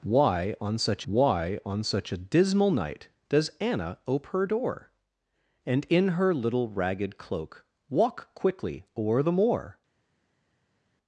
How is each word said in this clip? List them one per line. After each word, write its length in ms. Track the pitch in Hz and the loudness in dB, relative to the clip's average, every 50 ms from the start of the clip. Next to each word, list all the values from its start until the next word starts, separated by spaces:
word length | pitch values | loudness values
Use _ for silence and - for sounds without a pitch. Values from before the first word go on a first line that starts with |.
| - | -2
Why 520 | 101 107 135 147 117 92 85 87 101 - - | 2 4 4 4 4 2 0 -2 -4 -4 -4
on 200 | - 101 110 113 | -4 -4 -2 -2
such 260 | - - 104 - - | 0 -2 -2 -2 -4
why 540 | 71 98 117 139 139 101 87 82 87 101 - - | -2 2 2 4 4 2 2 0 -2 -4 -6 -6
on 200 | 101 98 104 107 | -4 -4 -4 -4
such 260 | - - 101 - - | -2 -2 -4 -2 -4
a 60 | 101 | -8
dismal 560 | 87 92 - - 160 190 196 190 202 202 202 | -8 -6 2 4 4 4 4 4 2 2 2
night 360 | 175 113 82 76 - - - - _ _ _ _ | 2 0 -2 -4 -8 -10 -16 -20 _ _ _ _
Does 220 | 139 151 156 - _ _ | 0 2 2 0 _ _
Anna 380 | 196 233 240 113 85 82 92 _ _ - | -4 -4 -2 -2 -4 -6 -8 _ _ -4
ope 180 | 131 143 - | -4 -4 -4
her 180 | - - 185 196 | -4 -4 -4 -2
door, 480 | 185 214 233 262 - - - - _ _ _ _ _ _ _ _ _ _ _ _ _ _ _ _ | -2 -2 -2 -2 -4 -6 -6 -12 _ _ _ _ _ _ _ _ _ _ _ _ _ _ _ _
And 220 | 135 123 139 143 | -2 0 0 0
in 220 | - 165 175 196 196 | 2 2 2 2 2
her 240 | 170 175 190 190 180 | 0 0 0 0 0
little 360 | 139 110 117 120 123 123 110 | 0 0 0 0 0 -2 -2
ragged 500 | 101 98 90 90 98 95 104 98 98 - | -2 -2 0 0 0 -2 -4 -6 -6 -12
cloak, 480 | - - 101 82 80 - - - _ _ _ _ _ _ | -8 -6 -6 -6 -6 -10 -14 -20 _ _ _ _ _ _
Walk 420 | 131 156 220 240 233 - - _ _ | 2 2 2 2 0 -8 -18 _ _
quickly 520 | - - 190 180 - - 90 71 - - _ _ | -2 -2 -2 -2 -2 -6 -6 -6 -8 -14 _ _
o'er 240 | 120 107 107 113 127 | -4 0 0 2 2
the 100 | 147 165 | 2 2
moor? 460 | 175 180 208 240 190 85 69 90 - _ _ _ _ _ _ _ _ _ _ _ _ _ _ _ _ _ _ _ _ _ _ _ _ _ _ | 2 2 2 2 0 -2 -4 -10 -18 _ _ _ _ _ _ _ _ _ _ _ _ _ _ _ _ _ _ _ _ _ _ _ _ _ _